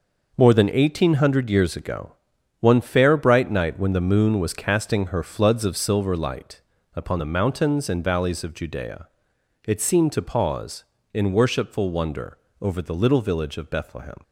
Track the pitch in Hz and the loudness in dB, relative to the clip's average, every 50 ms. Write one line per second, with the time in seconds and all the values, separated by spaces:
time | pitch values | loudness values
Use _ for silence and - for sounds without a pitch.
0 | _ _ _ _ _ _ _ - 131 120 117 110 101 101 - 131 143 151 - - | _ _ _ _ _ _ _ 6 6 6 8 6 4 2 2 2 0 0 2 2
1 | 190 170 160 131 151 143 135 135 127 113 101 98 92 80 - - - - 60 50 | 2 2 4 4 2 2 2 0 -2 2 2 2 2 2 -2 -8 -10 -8 -10 -10
2 | - - _ _ _ _ _ _ _ _ _ _ - 117 120 123 - - - 135 | -12 -16 _ _ _ _ _ _ _ _ _ _ 4 4 4 4 2 2 2 4
3 | 127 143 156 147 - 127 120 127 127 - 107 95 85 80 - 85 95 95 92 90 | 6 6 4 4 4 4 4 4 4 0 0 0 0 -2 -2 -2 -2 0 0 0
4 | 87 90 98 104 107 107 110 101 85 76 - - - 101 101 110 - - 117 101 | 2 2 2 4 4 2 2 0 -2 -4 -6 -6 -2 -2 -2 -2 0 -2 -2 -2
5 | 95 92 - 87 78 - - - 107 104 117 117 113 98 85 - - - 101 101 | -2 -2 -4 -6 -6 -6 -2 2 2 2 2 2 -2 -4 -4 -4 -2 0 0 0
6 | 98 95 90 82 78 69 64 - - _ - _ _ _ _ _ _ _ _ 82 | 0 -2 -2 -2 -4 -6 -8 -10 -14 _ -20 _ _ _ _ _ _ _ _ -12
7 | - - 95 87 78 73 82 90 101 131 135 - 165 147 147 143 139 - 92 87 | -6 -4 -4 -4 -2 -2 -2 0 0 0 0 0 -2 0 0 -2 -2 -4 -4 -4
8 | 80 92 90 87 92 90 87 - - 85 78 - 87 78 - 67 60 57 50 50 | -2 -2 -2 0 -2 -2 -4 -6 -8 -12 -10 -10 -10 -8 -8 -10 -10 -10 -12 -16
9 | - _ _ _ _ _ _ _ _ _ _ _ _ - 107 - - - 180 175 | -18 _ _ _ _ _ _ _ _ _ _ _ _ -6 -4 -4 -2 0 2 2
10 | 160 151 - - 92 - - 120 98 78 69 58 55 - - - _ _ _ _ | 2 2 -2 -4 -8 -4 -2 -2 -2 -2 -2 -6 -8 -12 -16 -18 _ _ _ _
11 | _ _ - 107 101 98 92 104 123 127 - - 113 - - - 101 92 85 85 | _ _ -4 -2 -2 0 2 2 2 2 0 -4 -6 -6 -4 -4 -4 -2 -2 -2
12 | 82 80 71 65 62 - - _ _ _ _ _ - 101 87 90 80 - 82 85 | -4 -4 -6 -8 -10 -12 -16 _ _ _ _ _ -6 -6 -4 -4 -6 -6 -2 0
13 | 107 123 143 131 104 101 87 80 78 73 - 85 76 _ - 78 76 - - - | 2 2 2 2 0 -2 -2 -2 -4 -6 -8 -12 -10 _ -6 -6 -6 -8 -14 -16
14 | - 76 - - _ _ | -16 -16 -18 -20 _ _